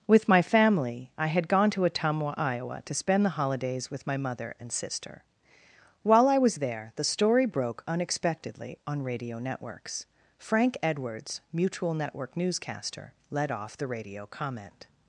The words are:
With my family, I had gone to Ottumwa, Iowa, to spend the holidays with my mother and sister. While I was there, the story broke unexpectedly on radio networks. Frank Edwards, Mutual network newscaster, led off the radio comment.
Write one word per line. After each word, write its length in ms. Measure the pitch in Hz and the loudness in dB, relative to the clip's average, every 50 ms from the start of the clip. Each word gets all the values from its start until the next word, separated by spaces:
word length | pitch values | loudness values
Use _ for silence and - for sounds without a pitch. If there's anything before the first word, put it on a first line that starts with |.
| _ | _
With 200 | - 214 220 - | 8 6 6 8
my 140 | - 190 180 | 8 6 6
family, 680 | 170 - - 220 220 220 208 170 131 120 117 123 127 - _ | 6 6 6 6 6 6 4 4 0 -2 -4 -6 -12 -14 _
I 100 | - 156 | -4 -4
had 200 | 160 156 180 165 | 0 0 0 2
gone 220 | - 196 190 208 208 | 2 2 4 4 4
to 100 | 202 196 | 2 2
Ottumwa, 520 | 180 170 - - - 156 151 156 151 147 - | 0 0 0 0 0 0 0 0 -2 -4 -2
Iowa, 440 | - 160 135 123 120 127 123 127 127 - | -2 -2 -2 -2 -4 -6 -8 -10 -12 -8
to 80 | - 139 | -8 -8
spend 300 | - - - 190 196 202 | -4 0 2 2 4 4
the 40 | 190 | 2
holidays 600 | 151 143 143 135 135 123 127 127 127 131 127 - | 2 0 0 0 0 -2 -2 -4 -4 -4 -6 -8
with 180 | 143 131 - | -10 -8 -6
my 100 | 147 139 | -4 -4
mother 380 | 135 139 131 123 - 117 113 - _ | -2 -2 -4 -4 -6 -8 -10 -10 _
and 120 | - 117 | -10 -8
sister. 520 | - - - - - - - - - - _ _ _ _ _ _ _ _ _ - - - - - _ _ _ | -8 -8 -6 -6 -8 -10 -10 -12 -16 -18 _ _ _ _ _ _ _ _ _ -20 -20 -20 -20 -20 _ _ _
While 240 | 208 220 226 254 | 6 8 8 8
I 100 | 277 277 | 6 6
was 200 | 269 254 233 - | 6 4 4 2
there, 380 | 151 143 123 117 110 110 113 _ | 2 -4 -4 -4 -6 -10 -10 _
the 80 | - 147 | -4 -4
story 420 | - - - 208 214 233 254 262 | -4 0 2 2 4 4 4 2
broke 380 | 220 - 139 127 120 117 - - | 2 0 0 0 0 -2 -6 -6
unexpectedly 920 | - 165 170 175 - - - - 170 156 _ - 117 - - 117 120 - _ _ | -4 -2 -2 -2 -2 -4 -2 0 -2 -2 _ -8 -12 -10 -10 -12 -12 -12 _ _
on 160 | 143 147 147 135 | -6 -6 -4 -4
radio 340 | 127 123 117 120 117 117 | -4 -6 -6 -6 -8 -8
networks. 680 | 117 123 131 131 - - 120 90 - _ - - - - _ _ _ _ _ _ | -6 -6 -6 -6 -6 -8 -12 -12 -12 _ -10 -10 -10 -12 _ _ _ _ _ _
Frank 400 | _ - - 220 220 240 254 247 - | _ -4 0 2 2 2 2 0 -2
Edwards, 600 | - 160 151 143 127 120 110 113 139 - - - _ _ | -2 -2 -2 -2 -6 -8 -8 -10 -10 -12 -12 -12 _ _
Mutual 420 | - 165 180 190 - - 185 170 160 | -2 0 0 0 0 -2 -4 -2 -2
network 420 | 156 147 135 - 139 131 - _ | -2 -2 -4 -4 -8 -10 -6 _
newscaster, 760 | 170 180 185 175 - - - 107 104 - - - - 101 117 _ _ _ _ | -2 -2 -2 -2 -4 -6 -8 -10 -8 -10 -10 -10 -12 -16 -16 _ _ _ _
led 220 | 135 143 147 143 | -2 -2 -2 -2
off 240 | 127 104 104 107 - | -2 -6 -6 -10 -8
the 100 | - 147 | -8 -6
radio 400 | 127 123 113 107 101 98 101 104 | -6 -6 -6 -8 -10 -12 -12 -12
comment. 600 | - - - 147 139 127 113 101 92 _ _ - _ _ _ _ | -14 -8 -8 -6 -6 -6 -8 -10 -14 _ _ -20 _ _ _ _